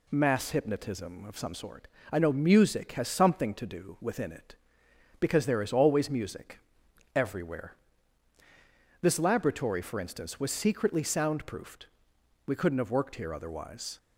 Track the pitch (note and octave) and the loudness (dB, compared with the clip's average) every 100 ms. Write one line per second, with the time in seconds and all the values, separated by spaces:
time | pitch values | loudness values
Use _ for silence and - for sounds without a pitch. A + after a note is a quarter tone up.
0 | _ C#3+ D3 C3 - D3 G#2+ G2+ - F#2+ | _ 2 4 2 0 -4 -2 -6 -6 -8
1 | F2 F2+ G2+ - G2+ F2 G#2+ - - - | -8 -12 -14 -10 -8 -8 -12 -14 -20 -20
2 | - D3+ D#3+ C3+ D#3+ G#3 F#3+ - - - | -4 2 2 2 8 8 8 2 -8 -6
3 | A#2+ - F#3 - A#2+ G2+ G#2 F2 F#2+ - | -6 4 4 4 -4 -4 -10 -10 -14 -8
4 | A2+ A#2+ F#2 D#2+ - - _ _ _ _ | -8 -6 -8 -10 -20 -20 _ _ _ _
5 | _ - E3+ D#3+ C#3 A#2 G#2 B2 D3+ C#3+ | _ -4 2 2 2 0 2 6 6 6
6 | C#3 C3 G2 - - - _ _ _ _ | 2 -2 -4 -8 -16 -20 _ _ _ _
7 | _ - A#2 G2 E2+ E2 - - _ _ | _ -2 0 -4 -8 -10 -12 -20 _ _
8 | _ _ _ _ - - _ _ _ _ | _ _ _ _ -20 -20 _ _ _ _
9 | F3 - E3+ A3+ D#3 - B2 F#2 - A2 | 0 2 2 2 2 0 -2 -2 -4 -6
10 | E2+ - E2 - C3+ - G#3 G#3 A3+ E3 | -6 -10 -12 -6 -4 0 0 2 0 0
11 | D3 E3+ D#3 D3+ - D#2+ - - - _ | -2 0 0 -2 -6 -12 -12 -20 -20 _
12 | _ _ _ _ - C#3 F3+ C3 A2 B2+ | _ _ _ _ -6 0 0 0 0 -2
13 | C3+ - E2 D2+ E2 D#2+ - F#2+ - - | -2 -8 -8 -8 -8 -10 -10 -12 -14 -14
14 | _ | _